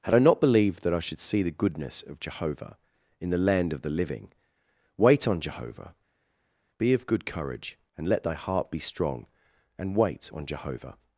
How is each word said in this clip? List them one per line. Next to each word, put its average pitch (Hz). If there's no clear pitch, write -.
Had 110
I 117
not 151
believed 107
that 87
I 85
should 80
see 104
the 87
goodness 76
of -
Jehovah, -
In 90
the 90
land 90
of 69
the 76
living!" 69
Wait 127
on 92
Jehovah; 62
Be 120
of 123
good -
courage, 67
and 80
let -
thy 82
heart 95
be 78
strong, 69
And 98
wait 101
on 73
Jehovah. 67